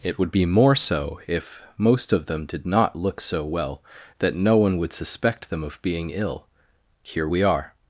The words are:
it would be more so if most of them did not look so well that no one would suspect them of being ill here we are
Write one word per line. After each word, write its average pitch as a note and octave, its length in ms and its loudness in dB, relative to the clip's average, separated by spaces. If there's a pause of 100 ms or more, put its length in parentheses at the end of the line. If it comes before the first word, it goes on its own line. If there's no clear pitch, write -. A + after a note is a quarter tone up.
it F2+ 140 -4
would F2+ 140 0
be F#2+ 140 2
more A2+ 300 6
so D2 520 -2
if - 340 -6 (160)
most A#2 360 2
of E2 120 0
them D#2 200 -6
did D#2+ 220 -10
not G2 320 0
look F#2 240 -4
so D#2+ 240 -2
well D#2 380 -6 (360)
that F2+ 160 0
no G#2 220 4
one G2 220 4
would E2 140 -2
suspect - 580 -2
them D#2+ 140 -6
of - 180 -12
being E2+ 280 -4
ill F#2+ 360 -6 (560)
here D#2 260 -4
we F2 160 2
are E2 300 2 (180)